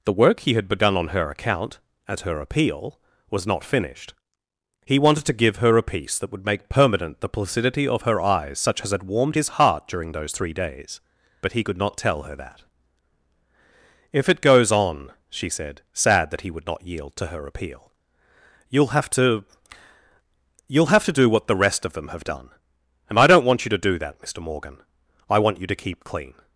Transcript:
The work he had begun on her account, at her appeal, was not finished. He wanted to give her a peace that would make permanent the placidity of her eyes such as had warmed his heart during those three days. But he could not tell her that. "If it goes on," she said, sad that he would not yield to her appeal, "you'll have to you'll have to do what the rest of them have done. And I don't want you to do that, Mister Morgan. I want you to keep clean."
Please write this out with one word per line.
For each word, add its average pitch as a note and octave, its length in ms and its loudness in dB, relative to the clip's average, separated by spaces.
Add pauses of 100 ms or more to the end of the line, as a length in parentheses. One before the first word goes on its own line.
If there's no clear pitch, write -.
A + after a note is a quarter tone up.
The G#2+ 100 0
work B2+ 280 4
he B2 140 0
had G#2+ 120 -2
begun G2 300 2
on E2+ 120 -2
her E2 200 -2
account, F#2+ 500 -6 (280)
at F#2+ 140 -8
her D#2+ 200 -6
appeal, F#2+ 580 -4 (300)
was F#2+ 160 -6
not G2 180 -2
finished. - 500 -6 (720)
He C3+ 140 0
wanted D3+ 280 4
to C#3+ 80 0
give A2+ 240 2
her A#2 200 4
a A2+ 60 4
peace - 340 -8
that - 140 -8
would F#2+ 140 -14
make G#2 240 -4
permanent G2 520 2
the G2+ 80 -6
placidity B2 580 -4
of A#2 140 -2
her A2 180 0
eyes E2 380 0
such - 260 -2
as - 80 -6
had F#2+ 120 -2
warmed A#2+ 320 -2
his D3+ 160 -2
heart G#2 400 2
during E2 240 -8
those D2+ 180 -8
three E2+ 240 -6
days. D2+ 480 -8 (400)
But - 120 -4
he A#2 100 -2
could G2+ 140 -4
not G2+ 200 -2
tell D#2 260 -2
her D2 120 -12
that. C2+ 260 -16 (1500)
"If C#3 160 2
it F3 200 4
goes B2 220 8
on," E2+ 420 0 (180)
she - 180 -8
said, D2 320 -10 (120)
sad F#2 360 2
that E2+ 120 -8
he F#2+ 100 -10
would D#2 160 -12
not F2 200 -10
yield D#2 300 -10
to F#2 100 -6
her D2+ 200 -12
appeal, C#2+ 440 -12 (760)
"you'll C3 240 2
have - 180 0
to B2 340 0 (1200)
you'll D3 240 2
have G#3 120 4
to F3 80 -2
do C3 160 6
what A2 180 2
the G#2+ 80 2
rest G2 300 2
of F#2 80 -6
them D2 160 -10
have E2 160 -12
done. C2 240 -10 (600)
And G#2 80 0
I B2 80 8
don't E3 200 8
want B2 180 2
you A#2 60 -6
to G#2+ 80 0
do F#2 220 0
that, D2+ 220 -10
Mister - 200 -14
Morgan. D2 380 -10 (500)
I G#2 100 4
want G#2 220 0
you F#2 60 -8
to F#2+ 80 -2
keep - 280 -10
clean." C#2+ 320 -12 (220)